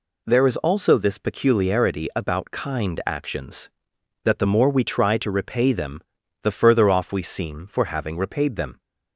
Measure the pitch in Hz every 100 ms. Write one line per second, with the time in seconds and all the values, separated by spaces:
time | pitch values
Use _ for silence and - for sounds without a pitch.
0 | _ _ - 123 135 120 165 202 - 131
1 | 101 - 117 - 139 110 92 107 110 78
2 | 78 - 113 92 - - 139 131 101 80
3 | - 76 - - 67 - - _ _ _
4 | _ _ 113 - 98 107 131 135 117 -
5 | 104 110 107 98 - 120 131 101 71 73
6 | _ _ _ _ 107 - 117 113 104 92
7 | - 98 90 - 82 76 90 - - 78
8 | 78 82 95 - 147 92 69 58 _ _
9 | _